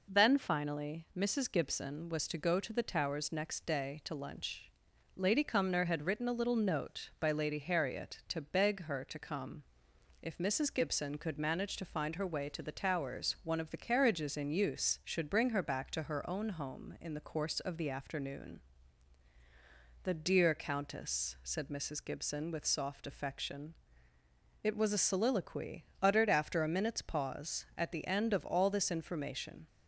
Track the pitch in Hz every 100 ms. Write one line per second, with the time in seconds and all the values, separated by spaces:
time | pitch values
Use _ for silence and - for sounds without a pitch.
0 | - 196 220 269 - 151 147 147 147 160
1 | - 180 202 - 254 180 147 - 139 147
2 | 170 165 - 160 170 180 - 220 - 165
3 | 143 147 147 156 151 - - 151 135 147
4 | - 147 139 - - - - _ _ _
5 | _ - 185 208 196 208 190 180 175 165
6 | 151 214 240 240 240 240 202 151 - -
7 | - - 156 151 151 151 143 175 139 85
8 | - - - 165 143 180 202 196 160 139
9 | 139 - - 143 131 - - - - -
10 | - - - - 185 - 294 - 156 -
11 | 143 147 165 147 151 165 196 - 180 160
12 | 151 160 190 156 143 - 147 - 190 180
13 | 131 - - - 165 160 160 - - 247
14 | 262 165 147 147 143 165 190 131 - -
15 | - - 151 214 247 220 156 131 135 -
16 | 147 147 - 190 220 165 135 131 - 165
17 | 170 151 - 156 151 - - 165 151 131
18 | - 151 135 139 - - - - - _
19 | - - - - - - - - - -
20 | - 165 165 185 175 151 - 143 143 -
21 | - - - - - - 139 143 - 147
22 | - 143 - 147 160 160 - - 139 -
23 | 143 - 143 - - 139 151 - - -
24 | - _ _ _ - - 208 208 214 208
25 | - 185 233 233 - 147 113 - - -
26 | 196 208 220 156 156 165 156 175 220 -
27 | - 156 135 - - - - - 170 170
28 | - 196 226 196 - 175 196 196 - 165
29 | - 165 139 135 - - 160 -